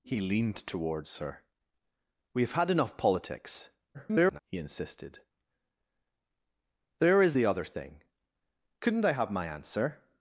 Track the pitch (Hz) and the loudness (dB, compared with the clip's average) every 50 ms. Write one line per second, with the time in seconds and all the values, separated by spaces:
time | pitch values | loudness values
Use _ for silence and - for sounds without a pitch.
0 | _ - 131 110 95 92 101 110 117 110 101 - - - - 90 82 80 80 78 | _ -2 -2 -2 0 0 2 2 0 0 -4 -6 -8 -6 -4 -2 -2 -2 -2 -4
1 | 76 - - - 78 71 71 - _ _ _ _ _ _ _ _ _ _ _ _ | -6 -8 -8 -6 -6 -8 -8 -12 _ _ _ _ _ _ _ _ _ _ _ _
2 | _ _ _ _ _ _ _ 123 123 117 - 160 175 175 185 165 127 104 - - | _ _ _ _ _ _ _ 0 0 2 2 0 2 2 2 2 2 0 -2 2
3 | - 107 95 87 - - - - - - - - - - _ _ _ _ _ 139 | 2 2 2 2 -2 -6 -10 -8 -4 -4 -4 -4 -4 -10 _ _ _ _ _ -20
4 | - - 214 165 170 190 190 - _ _ - 90 80 73 - - - - - - | -6 -2 2 4 4 4 2 -2 _ _ -8 -8 -6 -6 -6 -6 -6 -8 -8 -12
5 | 76 71 - - _ _ _ _ _ _ _ _ _ _ _ _ _ _ _ _ | -14 -16 -16 -20 _ _ _ _ _ _ _ _ _ _ _ _ _ _ _ _
6 | _ _ _ _ _ _ _ _ _ _ _ _ _ _ _ _ _ _ _ _ | _ _ _ _ _ _ _ _ _ _ _ _ _ _ _ _ _ _ _ _
7 | 160 170 190 202 190 170 143 131 117 104 95 92 80 - - 82 69 71 76 76 | 4 6 6 6 6 4 4 4 4 4 2 0 -4 -6 -8 -10 -10 -10 -16 -20
8 | _ _ _ _ _ _ _ _ _ _ _ _ _ _ _ _ - 240 220 226 | _ _ _ _ _ _ _ _ _ _ _ _ _ _ _ _ -2 0 0 2
9 | 208 185 143 131 113 101 101 92 87 80 76 73 69 - - 104 113 151 147 - | 0 0 2 0 -2 -2 -2 -4 -4 -4 -8 -8 -6 -4 -2 0 -2 -2 -4 -10
10 | _ _ _ _ | _ _ _ _